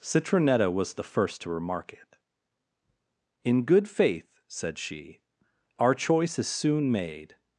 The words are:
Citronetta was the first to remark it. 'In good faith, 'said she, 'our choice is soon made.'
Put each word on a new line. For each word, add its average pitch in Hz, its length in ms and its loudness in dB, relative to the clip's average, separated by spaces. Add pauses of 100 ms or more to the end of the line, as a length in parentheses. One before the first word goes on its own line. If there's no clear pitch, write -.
Citronetta 135 720 2
was 92 220 -4
the 101 80 -10
first - 400 -2
to 87 80 -10
remark 85 420 -6
it. - 260 -20 (1300)
'In 123 220 2
good 202 240 4
faith, 104 580 -2
'said 80 300 -8
she, 78 420 -12 (580)
'our 123 160 4
choice 160 460 0
is 110 80 -2
soon 151 440 0
made.' 80 440 -6 (240)